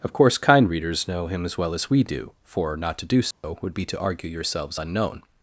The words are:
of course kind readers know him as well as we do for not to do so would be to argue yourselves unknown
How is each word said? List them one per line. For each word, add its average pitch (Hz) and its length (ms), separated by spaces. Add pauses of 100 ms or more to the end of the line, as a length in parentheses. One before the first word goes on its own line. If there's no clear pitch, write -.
of - 100
course 131 240
kind 139 320
readers 82 380
know 87 200
him 90 180
as 87 120
well 85 160
as - 160
we 135 140
do - 280 (120)
for 80 320
not 80 240
to - 60
do 123 160
so - 400
would 92 120
be 92 120
to - 140
argue 90 300
yourselves 80 500
unknown 85 460 (200)